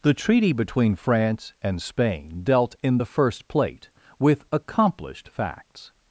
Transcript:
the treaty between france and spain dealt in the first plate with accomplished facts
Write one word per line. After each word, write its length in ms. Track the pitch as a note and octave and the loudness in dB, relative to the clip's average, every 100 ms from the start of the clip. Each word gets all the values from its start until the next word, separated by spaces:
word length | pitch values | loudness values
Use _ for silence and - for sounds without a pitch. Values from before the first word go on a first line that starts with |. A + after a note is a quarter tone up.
the 120 | D3 | 2
treaty 360 | C#3 - A#3+ G#3 | 0 2 2 2
between 440 | A#2 A2+ C3 A2+ | 0 -2 2 0
france 580 | F#2+ - A#2 A2 A2+ - _ | 0 0 2 2 -2 -8 _
and 180 | G2 F2+ | -6 -4
spain 640 | - - A#2 E2 D2+ F2 | -6 -2 -2 -2 -8 -6
dealt 320 | F2+ B2+ A#2+ - | 2 2 2 -2
in 160 | C3 | -2
the 100 | B2 | 0
first 440 | A#2+ - C3 - - | -2 0 -2 -2 -4
plate 420 | D3+ G2+ C2 - _ _ _ | -2 -2 -4 -20 _ _ _
with 240 | C#3+ D3 _ | 2 2 _
accomplished 760 | D#3 - - G#3+ - C2+ C2+ - | -6 -4 0 0 0 -14 -14 -14
facts 640 | - F2 - - - - _ _ | -8 -6 -8 -20 -20 -20 _ _